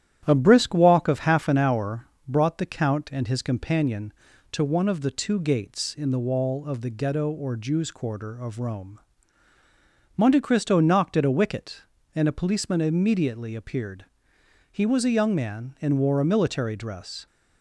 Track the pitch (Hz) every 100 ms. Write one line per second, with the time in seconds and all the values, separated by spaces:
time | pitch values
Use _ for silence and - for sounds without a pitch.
0 | _ _ - 143 131 247 - 175 175 175
1 | - 139 160 160 - 139 139 117 101 113
2 | - _ - 139 160 - 185 - 147 147
3 | - 139 113 127 - 127 - 165 143 104
4 | 107 _ _ _ _ - 143 165 196 175
5 | 135 - - 208 151 127 98 - - -
6 | 143 131 120 131 131 135 147 127 120 110
7 | 139 151 151 151 139 117 117 156 156 -
8 | 117 104 107 120 123 110 123 107 95 104
9 | _ _ _ _ _ _ _ _ _ _
10 | _ - 240 277 - 233 - 185 160 190
11 | 175 160 139 131 208 - - - _ _
12 | _ 156 156 147 180 202 - 175 156 170
13 | 202 208 139 113 117 110 - 135 107 95
14 | - _ _ _ _ _ _ - 214 262
15 | 247 226 214 185 113 107 123 - 151 139
16 | 139 139 147 214 170 - 117 107 113 92
17 | - - - _ _ _